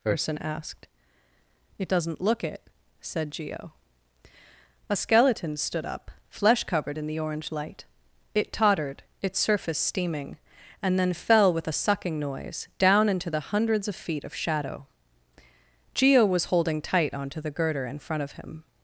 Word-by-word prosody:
Urson 150 Hz, +8 st, 0 dB
asked. 155 Hz, 0 st, -7 dB, 0.9 s
"It 190 Hz, -, -4 dB
doesn't 165 Hz, -3 st, -1 dB
look 225 Hz, +4 st, +1 dB
it," -, -, -6 dB, 0.3 s
said 160 Hz, -3 st, -3 dB
Geo. 150 Hz, 0 st, -9 dB, 1.2 s
A 205 Hz, -, +2 dB
skeleton 220 Hz, -, +4 dB
stood -, -, -1 dB
up, -, -, -8 dB, 0.2 s
flesh 225 Hz, +3 st, +3 dB
covered 155 Hz, -3 st, -2 dB
in 150 Hz, 0 st, -5 dB
the 155 Hz, +1 st, -4 dB
orange 155 Hz, 0 st, -4 dB
light. 150 Hz, -1 st, -7 dB, 0.5 s
It 210 Hz, -1 st, 0 dB
tottered, 190 Hz, -11 st, +2 dB, 0.2 s
its 195 Hz, -1 st, 0 dB
surface 195 Hz, -7 st, +2 dB
steaming, 165 Hz, -6 st, -1 dB, 0.4 s
and 190 Hz, -2 st, +1 dB
then 180 Hz, -1 st, +2 dB
fell 200 Hz, +2 st, +5 dB
with 165 Hz, -1 st, -4 dB
a 160 Hz, -, -2 dB
sucking 180 Hz, -3 st, +1 dB
noise, 140 Hz, -2 st, -5 dB
down 200 Hz, +3 st, +6 dB
into 180 Hz, -3 st, -1 dB
the 155 Hz, -2 st, -4 dB
hundreds 215 Hz, -1 st, +1 dB
of 205 Hz, -, -3 dB
feet 155 Hz, -4 st, -5 dB
of -, -, -10 dB
shadow. 150 Hz, -3 st, -3 dB, 1.1 s
Geo 265 Hz, -3 st, +7 dB
was 180 Hz, -3 st, +2 dB
holding 165 Hz, -3 st, +1 dB
tight 165 Hz, -1 st, +1 dB
onto 140 Hz, +3 st, -6 dB
the 155 Hz, 0 st, -5 dB
girder 155 Hz, -3 st, -1 dB
in 135 Hz, +4 st, -8 dB
front 155 Hz, 0 st, -4 dB
of 140 Hz, -, -8 dB
him. 160 Hz, 0 st, -13 dB
165 Hz, 155 wpm, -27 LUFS, 150-195 Hz, 1.2 s, Geo